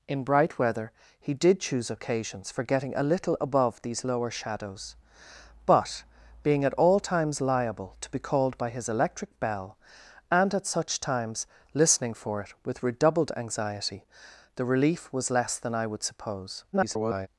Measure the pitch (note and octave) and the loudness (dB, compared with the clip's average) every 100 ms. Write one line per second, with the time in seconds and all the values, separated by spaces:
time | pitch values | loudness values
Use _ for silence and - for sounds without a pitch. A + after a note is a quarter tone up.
0 | - C#3 C3 C#3+ E3 - A#2+ A2+ A2 _ | -4 -4 4 4 4 2 0 0 -8 _
1 | - _ - C#3 F3 F#3+ - B2+ A2+ A2 | -20 _ -6 4 4 4 0 -4 -4 -8
2 | - A#2 G#2+ G2+ F#2+ - A#2+ C3+ C3 - | -4 -4 -4 -10 -8 -6 0 0 0 -2
3 | C#3+ F#3 - - C#3+ C3+ B2 - A#2+ A#2 | -2 -2 -2 -2 2 2 2 0 -8 -6
4 | B2+ B2 A#2+ - A2+ G#2+ G#2 F#2+ - - | -4 -2 -4 -6 -8 -8 -10 -12 -16 -16
5 | _ - - - - - - D3 - - | _ -20 -20 -20 -20 -4 6 6 6 -10
6 | - - - - D3+ D3 C#3 - E3+ G3 | -14 -20 -20 -4 0 2 2 4 4 4
7 | - F3 D#3 C#3+ C3+ C3 A#2 G#2 F#2+ - | 2 0 0 0 0 0 0 -6 -12 -12
8 | - B2+ - C#3+ C3 B2+ A#2+ B2 A#2 A2+ | -8 -8 -2 0 0 -2 -6 -4 -4 0
9 | E3 - G3+ _ A#2 G2+ F#2+ - _ - | 0 -2 -14 _ -4 -4 -8 -16 _ -20
10 | - - _ F3 G3 G3 - E3+ D#3+ - | -20 -20 _ 2 4 0 -2 -4 -2 -4
11 | - B2+ A2+ A2 - - _ C#3 D#3+ - | -2 -2 -2 -8 -12 -16 _ 2 4 4
12 | A#2+ A2 G#2+ G#2 G2 - - B2+ B2 A#2 | 0 -6 -6 -6 -6 -10 -8 -2 -2 4
13 | D3+ E3 C#3+ - A2+ - G#2 G#2 - G2 | 4 4 0 -4 -6 -4 -4 -4 -8 -10
14 | _ - - - _ - B2 C3 D3 E3+ | _ -20 -20 -20 _ -6 0 4 2 0
15 | - C3 - B2 A#2 - A#2+ A#2 A2+ G#2+ | -4 -4 0 0 0 -6 -4 -4 -4 -4
16 | - - - G2 F#2+ - _ G3 - A2 | -6 -6 -8 -8 -10 -16 _ -2 -2 -2
17 | A2 G2 F#2+ | -2 -2 -6